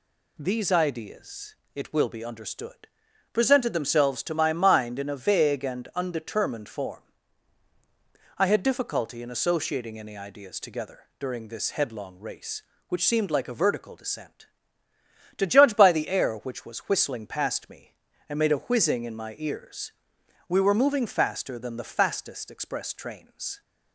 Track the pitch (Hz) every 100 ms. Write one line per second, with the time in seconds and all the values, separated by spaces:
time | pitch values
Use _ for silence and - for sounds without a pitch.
0 | _ _ _ - 151 226 196 175 156 120
1 | 104 - - - - _ _ 143 - 156
2 | 123 113 117 117 104 - 113 - - _
3 | _ _ _ - 226 277 240 175 139 160
4 | 143 127 - 156 160 165 190 156 120 123
5 | 143 139 160 196 151 143 135 123 120 -
6 | 180 165 - 208 175 117 107 - 127 92
7 | _ _ _ _ _ _ _ _ _ _
8 | _ _ _ - 185 208 226 254 - 143
9 | 113 120 120 120 175 175 - 139 113 110
10 | 107 104 101 101 98 - - 117 107 -
11 | _ _ 135 120 110 107 - - 131 110
12 | 95 90 107 98 - - _ _ _ 175
13 | - 226 190 147 127 117 196 151 - 90
14 | - - 90 _ - _ _ _ _ _
15 | _ _ - - 185 269 277 208 196 160
16 | 151 190 135 110 131 123 120 117 - 196
17 | - 120 107 147 135 - - 80 - _
18 | _ _ _ 147 151 143 - 240 156 123
19 | 117 110 110 110 156 117 - - - _
20 | _ _ _ _ _ 185 196 208 277 277
21 | 240 - 127 104 - 120 120 117 113 -
22 | 185 - - 98 - 117 - 123 95 -
23 | 123 101 82 _ - - _ _ _